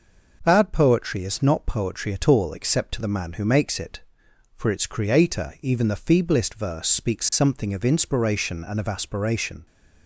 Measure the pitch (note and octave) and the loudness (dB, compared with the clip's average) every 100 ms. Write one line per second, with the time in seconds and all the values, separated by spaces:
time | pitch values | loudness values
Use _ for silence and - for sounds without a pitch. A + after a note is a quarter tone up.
0 | _ _ _ _ - F#3+ G3+ - C#3+ A#2 | _ _ _ _ 4 4 4 4 4 4
1 | - G2+ F#2 - C3+ D#3 - A2+ F#2 - | 0 -8 -4 0 2 2 0 -2 -4 -4
2 | A2 F#2+ - B2+ E2 - - B2+ - - | -6 0 4 4 2 -4 0 0 -2 -6
3 | A2 G2+ E2+ E2+ G#2 C3+ - - E2+ - | -4 -4 -6 -4 2 2 0 -6 -6 -14
4 | - _ _ _ _ - A#2 F#2+ - - | -20 _ _ _ _ -6 -4 -2 -4 -4
5 | G#2 C3+ E3+ - D2 - C3+ B2 A2+ G#2 | 2 2 2 0 -8 -8 -4 0 0 -2
6 | - F3 E3+ C#3+ - - G2 E2 - - | 2 2 4 0 0 -4 -8 -4 0 0
7 | - A2 - - C#3+ B2+ G#2 G2 A#2+ E3 | 0 -2 0 2 2 0 -4 -2 0 2
8 | - C3 A2+ G#2 - E2+ F2 G#2 G#2 F#2+ | 2 0 0 0 -4 -8 -6 -4 -4 -4
9 | - G2+ A2 A2+ - E2 - _ _ _ | -4 -2 -2 -2 -4 -10 -18 _ _ _